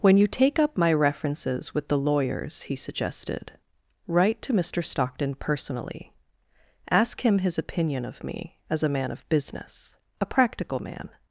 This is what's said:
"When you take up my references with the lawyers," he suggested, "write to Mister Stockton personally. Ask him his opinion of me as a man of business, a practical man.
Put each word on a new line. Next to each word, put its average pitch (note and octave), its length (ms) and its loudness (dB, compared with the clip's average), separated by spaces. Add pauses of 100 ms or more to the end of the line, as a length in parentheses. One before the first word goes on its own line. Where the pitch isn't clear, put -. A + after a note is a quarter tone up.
"When G3 160 8
you G3+ 80 8
take C4 320 2
up D4+ 180 2
my E3+ 180 4
references C#3+ 800 0
with D3 120 -2
the D3 100 2
lawyers," C#3 640 -2
he C#3 120 -4
suggested, - 760 -6 (540)
"write F3+ 340 2
to - 120 -2
Mister F3+ 280 0
Stockton C#3 540 -2
personally. - 760 -4 (760)
Ask G3 320 2
him G#3 160 4
his F3+ 220 0
opinion D3+ 440 -2
of - 200 -10
me - 340 -8 (100)
as D#3 140 0
a D3+ 80 2
man C3+ 220 -2
of - 180 -12
business, - 680 -4 (220)
a G3+ 60 0
practical - 540 0
man. - 320 -10 (200)